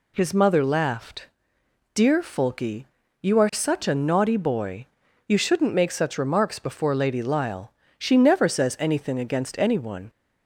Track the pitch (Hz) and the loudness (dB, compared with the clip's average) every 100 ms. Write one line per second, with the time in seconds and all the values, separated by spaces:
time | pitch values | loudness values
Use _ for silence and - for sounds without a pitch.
0 | _ - 180 196 196 170 135 151 151 117 | _ -2 0 2 4 4 2 0 -2 -4
1 | - - - _ _ _ _ _ _ - | -10 -20 -20 _ _ _ _ _ _ 2
2 | 233 320 339 - 127 - 117 110 - _ | 2 2 -2 -2 -2 -2 -6 -6 -14 _
3 | _ _ 185 220 208 - - 320 - 139 | _ _ 0 2 2 0 -4 -2 -2 -2
4 | 147 175 214 226 156 120 101 95 127 _ | 2 2 2 0 -2 -2 -4 -8 -16 _
5 | _ _ - 202 - 349 277 180 175 - | _ _ -2 0 2 0 2 2 0 -2
6 | 156 - 135 175 214 - - - 151 135 | -4 -2 -2 0 0 -4 -10 -4 -2 0
7 | 135 123 117 151 123 95 104 _ _ _ | 0 -2 -2 -2 -2 -6 -12 _ _ _
8 | - 254 262 370 180 - 127 - 160 151 | 2 6 6 4 0 0 -2 0 -2 -2
9 | - 127 120 131 131 - 214 214 113 92 | -2 -6 -2 -4 -4 -2 0 0 -4 -10
10 | 101 _ _ _ | -14 _ _ _